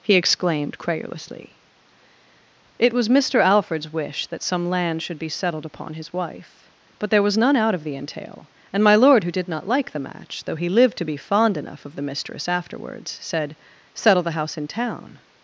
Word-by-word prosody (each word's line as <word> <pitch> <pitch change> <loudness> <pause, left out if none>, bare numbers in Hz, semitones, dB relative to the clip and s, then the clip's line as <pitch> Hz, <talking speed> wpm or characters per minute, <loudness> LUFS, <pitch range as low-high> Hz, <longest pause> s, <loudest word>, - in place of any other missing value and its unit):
he 205 - +4
exclaimed 170 -4 +2
querulously. 160 -1 -7 1.2
"It 240 0 +4
was 240 -2 +1
Mister 265 -1 +4
Alfred's 165 -6 +2
wish 150 -3 -4
that - - -9
some 175 -1 -1
land 175 -2 -1
should 170 -4 -7
be 160 - -6
settled 160 -1 -4
upon 155 +1 -11
his 160 0 -11
wife, 180 -1 -8 0.3
but 210 - -5
there 210 -1 +6
was 205 +1 +1
none 255 +6 +5
out 220 -4 +2
of 165 - -8
the 150 -2 -6
entail, 140 +2 -12 0.2
and 200 +2 +2
my 210 0 +8
lord, 245 -2 +7
who 175 - -3
did 185 0 -3
not 160 +2 -6
like 265 +3 0
the 150 - -6
match, 135 - -10
though - - -5
he 175 +2 -3
lived 240 +4 +5
to 175 - -2
be 155 -3 -5
fond 205 +3 +2
enough 145 - -10
of 145 +2 -14
the 140 - -7
mistress 140 +2 -6
afterwards, 180 -1 -5
said, 155 -2 -4 0.4
'Settle 195 -5 +4
the 170 -1 -4
house 155 +2 -3
in 150 -1 -6
town!' 235 +8 -6
175 Hz, 200 wpm, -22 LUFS, 155-210 Hz, 1.2 s, my